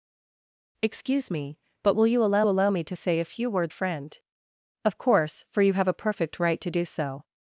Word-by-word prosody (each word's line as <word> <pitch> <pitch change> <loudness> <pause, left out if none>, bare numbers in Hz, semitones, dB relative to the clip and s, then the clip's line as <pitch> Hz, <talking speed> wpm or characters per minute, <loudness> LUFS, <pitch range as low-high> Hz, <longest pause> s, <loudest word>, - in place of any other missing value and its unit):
"Excuse 260 +4 0
me, 150 -3 -6 0.2
but 200 -1 +4
will 220 0 +5
you 235 +1 +3
allow 205 0 +4
allow 195 0 +3
me 185 -4 0
to 180 +3 -6
say 170 -1 0
a 170 - -1
few 240 +8 -4
words 175 -6 -1
friend?" 155 -4 -5 0.7
"Of 215 -3 +1
course, 155 -11 +2
for 205 - +1
you 195 -1 +5
have 190 -1 +1
a 180 - +3
perfect 180 -7 -3
right 170 -1 +1
to 175 - -4
do 175 0 0
so." 145 -4 -5
185 Hz, 200 wpm, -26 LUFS, 165-210 Hz, 0.7 s, will